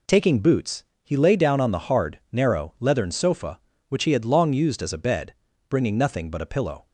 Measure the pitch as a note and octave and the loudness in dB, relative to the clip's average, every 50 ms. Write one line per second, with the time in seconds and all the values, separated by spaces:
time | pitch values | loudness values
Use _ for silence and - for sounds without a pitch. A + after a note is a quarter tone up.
0 | _ - F#3+ G3+ - G3 D3 G#2+ G2 E3+ C#3+ - - - - - _ _ _ _ | _ 4 2 4 4 4 2 4 4 4 2 2 0 -6 -12 -12 _ _ _ _
1 | _ _ C#3+ C3+ D3 F3+ A3 F#3+ E3 C#3+ C#3 C#3 C3 A#2+ F#2 F2 - - C3+ A#2 | _ _ 0 2 4 4 4 4 2 2 2 2 0 0 -2 -4 -2 0 0 0
2 | E2+ D2+ - - _ _ - A#2+ C3+ B2+ G2+ D#2 D2 D2+ _ _ A#2 C3+ D3 B2+ | 0 -2 -6 -12 _ _ -2 0 0 2 0 0 -4 -8 _ _ -2 0 0 0
3 | G2+ F2+ - - - F3+ E3+ - - D#2 D2 _ _ _ _ _ _ _ C3+ C3 | -2 -4 -4 -2 0 0 0 -2 -6 -12 -12 _ _ _ _ _ _ _ -6 -4
4 | - E3 D3 A#2+ A2 A2+ C3+ E3 E3+ D#3 C3+ C3+ E3 D#3 A#2 - F2+ E2+ F#2 D#2 | 0 0 0 0 0 2 2 2 2 2 0 0 0 -2 -2 -4 -8 -8 -8 -6
5 | - B2 A2+ D#2+ C#2 - _ _ _ _ _ _ _ _ C#3 C3 B2+ A2 G2+ A2+ | -4 -4 -4 -4 -6 -12 _ _ _ _ _ _ _ _ -2 -2 0 0 0 0
6 | C#3 C#3+ - F2+ E2 D#2+ D#2 D#2 E2 - - C#3 A#2+ D#2+ C#2+ - _ _ | 0 -2 -2 -6 -8 -8 -8 -8 -8 -6 -4 -4 -4 -4 -8 -10 _ _